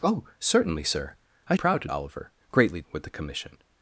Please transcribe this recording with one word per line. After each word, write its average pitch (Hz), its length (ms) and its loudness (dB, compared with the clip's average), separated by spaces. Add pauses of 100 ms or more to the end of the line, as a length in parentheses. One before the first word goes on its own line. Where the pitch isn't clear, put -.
"Oh! 190 200 2 (160)
certainly, 87 440 2
sir; 71 300 -2 (340)
I - 80 4
proud 185 260 0
to - 60 -10
Oliver, - 440 -6 (200)
greatly 90 400 4
with 78 140 -6
the - 60 -12
commission. - 480 -10 (220)